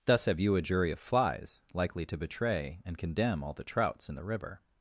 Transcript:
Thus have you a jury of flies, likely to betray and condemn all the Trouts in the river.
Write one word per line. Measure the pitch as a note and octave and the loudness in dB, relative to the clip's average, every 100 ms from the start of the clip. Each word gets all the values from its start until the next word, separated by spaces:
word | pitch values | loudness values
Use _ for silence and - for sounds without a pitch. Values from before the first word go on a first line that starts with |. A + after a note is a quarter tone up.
Thus | - A#2+ | 4 4
have | - E2+ | 4 4
you | G2+ | 4
a | F#2+ | 4
jury | D#2+ F#2 F2 | 4 2 2
of | D#2 | 0
flies, | - B2 A2 A1+ - - _ | 0 2 2 -2 -10 -18 _
likely | F#2 F2+ F2 E2 | -2 -2 -2 -6
to | D#2 | -4
betray | D#2+ - A#2 F#2 C#2 E2+ | -6 -2 0 0 -2 -8
and | F#2 E2+ | -10 -6
condemn | E2+ E2 A#2 F2 | -2 0 0 0
all | C#2+ | -4
the | - | -8
Trouts | - - G#2 - - | -4 0 0 -2 -10
in | |
the | C2+ | -8
river. | F2+ A2 - F2 _ _ | -6 -6 -8 -14 _ _